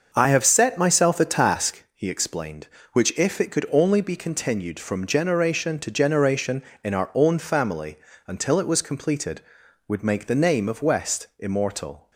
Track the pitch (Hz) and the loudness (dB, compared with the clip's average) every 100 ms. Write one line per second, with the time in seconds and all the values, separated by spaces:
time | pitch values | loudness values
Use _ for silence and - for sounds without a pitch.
0 | _ - 127 139 - - 254 214 175 - | _ 2 4 6 4 4 4 4 2 4
1 | 175 170 160 - 117 - - - _ _ | 4 4 0 4 2 2 -4 -6 _ _
2 | 98 87 - 85 78 76 - - - 123 | -6 -4 -6 -6 -10 -12 -18 -20 -2 2
3 | 113 - 185 - - - - 147 180 202 | 2 2 -2 0 -2 -2 2 2 4 2
4 | 190 175 170 160 - 110 87 82 - 95 | 0 -6 -6 -4 -2 -4 -4 -10 -6 -6
5 | 95 143 175 175 165 165 165 156 - 107 | 0 0 0 0 0 -2 -4 -6 -6 0
6 | 143 151 139 135 - 131 - - 104 95 | 2 4 2 0 -4 -6 -8 -8 -4 -2
7 | 95 - 156 165 - 156 117 80 78 78 | -2 2 2 2 -2 0 0 -4 -8 -12
8 | _ - - 92 - 170 170 165 - 139 | _ -20 -12 -6 0 0 0 -2 -2 -6
9 | - 147 82 80 _ - _ _ - 104 | -4 -4 -6 -10 _ -20 _ _ -6 -4
10 | 107 104 - 131 175 135 101 113 151 113 | -2 -2 -2 0 2 0 -2 -2 -2 -2
11 | - - - _ 101 98 101 - 76 71 | -2 -8 -10 _ -4 -2 -2 -4 -12 -14
12 | _ | _